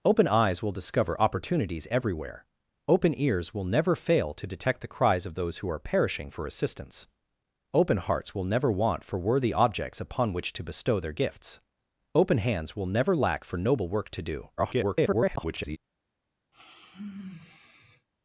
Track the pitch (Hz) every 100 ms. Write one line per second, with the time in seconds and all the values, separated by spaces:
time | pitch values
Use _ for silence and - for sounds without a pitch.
0 | 170 208 147 110 107 92 107 95 - -
1 | 107 82 107 90 - 175 92 82 - 123
2 | 117 82 67 - _ _ _ _ - 180
3 | 175 135 143 92 85 101 92 117 165 165
4 | - 165 78 - 92 92 131 - - -
5 | 120 92 92 82 85 - 95 78 - 190
6 | 117 - 71 - 71 - 139 - - -
7 | - _ _ _ _ _ _ 147 175 101
8 | - 78 - 101 92 113 131 95 110 85
9 | - 95 90 135 123 82 120 - 71 -
10 | - - 117 90 - - 85 - - 104
11 | 82 76 131 - - - _ _ _ _
12 | _ 156 185 143 113 92 78 - 92 104
13 | 147 170 101 76 - 90 101 135 87 104
14 | - - 82 73 - - 110 123 98 98
15 | 147 113 - - 80 - - 78 _ _
16 | _ _ _ _ _ _ - - - 185
17 | 208 196 190 165 151 - - - - _
18 | _ _